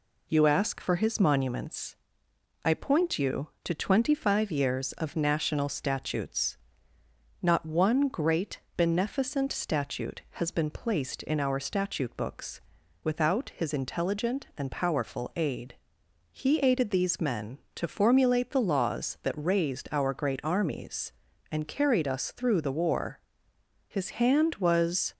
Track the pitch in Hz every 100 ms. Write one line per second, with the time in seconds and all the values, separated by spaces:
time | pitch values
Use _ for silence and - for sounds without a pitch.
0 | _ _ _ 156 151 151 214 - - 175
1 | 220 - 170 139 131 120 117 - - -
2 | _ _ _ _ _ _ 160 156 - 294
3 | 349 - 135 - 156 _ - 170 - 196
4 | 233 294 208 208 208 151 131 127 135 -
5 | 156 165 147 151 - 147 143 - 139 135
6 | - 127 92 - - - - _ _ _
7 | _ _ _ _ 175 170 160 160 196 254
8 | 285 - 165 160 202 - _ - 170 165
9 | 208 - 262 277 269 - - 151 143 -
10 | 113 - - - 165 - 151 - 233 190
11 | 131 - - 151 139 135 - 202 196 -
12 | 123 - 127 - - - - - _ _
13 | 156 151 156 202 - - 160 139 131 -
14 | 175 202 233 269 - - 135 - 175 147
15 | 113 - 123 - 151 123 127 - _ _
16 | _ _ _ - 262 311 262 254 220 185
17 | 180 - 151 113 107 127 _ - - -
18 | 208 262 254 247 247 269 196 143 117 117
19 | - - 135 - 151 196 151 127 - 147
20 | - 135 143 135 151 190 180 - - -
21 | - _ _ _ _ 151 156 - 294 220
22 | 139 131 - - 247 190 139 139 170 135
23 | - - _ _ _ _ _ _ _ 196
24 | - - 240 285 320 311 180 170 170 180
25 | -